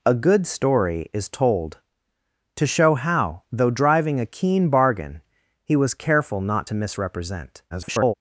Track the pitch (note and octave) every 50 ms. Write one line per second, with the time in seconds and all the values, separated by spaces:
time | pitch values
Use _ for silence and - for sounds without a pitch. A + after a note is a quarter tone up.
0 | _ A#2+ B2 A#2+ A#2+ E3+ G3+ G#3 F3 - - - - C3+ C#3 A#2+ G2 F2 E2+ E2
1 | D#2 - - G#2+ G2+ - - - C3+ B2 A2 F2+ D#2+ D#2 - _ _ _ _ _
2 | _ _ _ _ _ _ _ _ _ _ _ - D3+ C3+ - - E3 D#3+ D#3 B2
3 | B2 E3+ F3 D#3 A2 E2 D#2 F2 _ _ - A2+ B2+ B2 A#2+ A2+ C#3 D3 D#3 E3
4 | D#3 D#3 C#3+ C3 A#2 - - - - F#3 F#3 F#3+ F3+ D#3 C3+ C3 C3 C3 A#2 F#2
5 | D2+ C#2+ D2 D#2+ _ _ _ _ _ _ _ _ _ - D3+ C#3+ C#3 B2+ - -
6 | - D3+ D#3 D3+ C#3+ - G#2+ G2 F#2+ G2+ G#2 G#2 - - A2 G#2+ G#2+ G2+ - -
7 | G2 F2+ - F2 F2 E2+ G2 F2 C#2 - _ - _ _ F2 F2+ E2+ - - -
8 | - A#2+ G#2 _